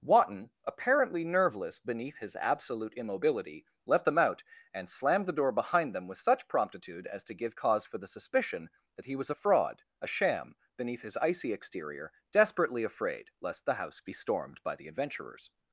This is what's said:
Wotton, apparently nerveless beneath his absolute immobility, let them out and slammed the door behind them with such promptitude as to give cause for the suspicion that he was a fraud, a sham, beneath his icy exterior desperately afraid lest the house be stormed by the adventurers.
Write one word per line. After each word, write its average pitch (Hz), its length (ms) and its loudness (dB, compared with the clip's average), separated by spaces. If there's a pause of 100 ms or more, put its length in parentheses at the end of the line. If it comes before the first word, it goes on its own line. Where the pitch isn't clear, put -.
Wotton, 131 460 4 (160)
apparently 247 580 0
nerveless 165 560 0
beneath 120 380 -6
his 104 180 -10
absolute 113 600 -2
immobility, 98 720 -2 (200)
let - 200 4
them 151 120 4
out 131 280 2 (280)
and 92 160 -8
slammed 180 380 2
the 180 60 -2
door 139 180 2
behind 131 420 0
them 92 140 -6
with 95 120 -10
such - 280 2
promptitude 92 580 -4
as 98 200 -8
to - 80 -10
give 110 240 -6
cause 107 320 2
for - 100 -10
the 95 100 -8
suspicion 95 640 -2 (260)
that 95 120 -16
he 135 80 -4
was 135 160 -4
a 147 40 -2
fraud, 143 520 2 (180)
a - 60 -6
sham, 87 480 -2 (200)
beneath 120 260 -6
his 107 160 -10
icy 160 340 0
exterior 78 580 -8 (220)
desperately 175 500 4
afraid 98 480 -4 (100)
lest 87 240 -6
the 135 100 0
house 90 260 -8
be - 120 -10
stormed 82 520 -4
by 76 100 -4
the 73 140 -14
adventurers. 101 600 -8 (220)